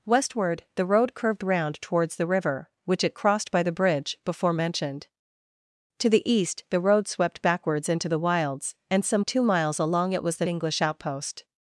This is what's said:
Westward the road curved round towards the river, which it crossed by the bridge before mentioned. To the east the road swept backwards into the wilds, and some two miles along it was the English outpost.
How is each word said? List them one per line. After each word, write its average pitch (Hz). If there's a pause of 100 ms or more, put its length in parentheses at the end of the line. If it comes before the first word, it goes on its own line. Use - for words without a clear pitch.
Westward 214 (120)
the 185
road 214
curved 220
round 170
towards 165
the 165
river, 170 (160)
which 180
it 175
crossed -
by 175
the 175
bridge 165
before 175
mentioned. 160 (920)
To 233
the 214
east 214
the 180
road 202
swept -
backwards 165
into 165
the 160
wilds, 156 (140)
and 190
some 208
two 254
miles 165
along 175
it 185
was 170
the 170
English 165
outpost. 156 (180)